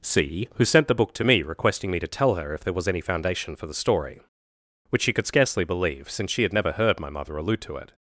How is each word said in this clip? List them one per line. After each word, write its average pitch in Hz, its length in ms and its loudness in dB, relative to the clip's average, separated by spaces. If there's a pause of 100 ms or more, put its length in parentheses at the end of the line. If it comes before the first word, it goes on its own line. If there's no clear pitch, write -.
C, 82 540 0
who 123 100 4
sent 160 220 6
the 120 80 4
book 110 200 2
to 113 120 -2
me, 123 160 6
requesting 92 500 -2
me 87 80 0
to 82 80 -4
tell 131 280 2
her 76 180 -4
if 87 100 -8
there 92 100 -2
was 90 140 -2
any 90 140 0
foundation 87 540 -4
for - 100 -12
the 76 80 -10
story, 78 480 0 (680)
which 127 120 0
she 117 120 0
could - 140 -2
scarcely 123 380 2
believe, 85 440 -2
since 98 220 -6
she 117 140 0
had 95 100 0
never 92 180 2
heard 110 280 0
my 73 100 -8
mother 73 260 -8
allude 92 260 -2
to 73 140 -12
it. - 160 -14 (240)